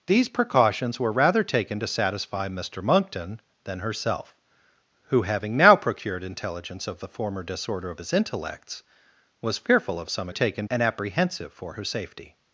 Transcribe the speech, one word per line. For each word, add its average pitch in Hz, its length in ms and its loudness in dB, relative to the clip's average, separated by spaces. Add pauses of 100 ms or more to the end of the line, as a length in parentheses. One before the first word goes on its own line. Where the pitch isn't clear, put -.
These 233 220 4
precautions 123 680 4
were 117 120 2
rather 165 320 4
taken 107 360 0
to 107 80 -2
satisfy 98 600 -2
Mister 92 340 -6
Monckton 110 580 0 (260)
than 92 140 -6
herself, 107 560 -4 (680)
who, 127 180 2
having 104 340 -2
now 185 200 10
procured 95 480 -4
intelligence 92 640 -8
of 87 120 -8
the 95 80 -8
former 101 360 -6
disorder 90 480 -6
of 80 80 -10
his - 140 -6
intellects, 87 680 -4 (600)
was 113 180 -2
fearful 147 400 0
of 82 100 -8
some 90 220 -6
taken, 107 400 -2
and 120 120 0
apprehensive 107 680 -2
for 85 200 -12
her 104 120 -10
safety. 85 520 -8 (180)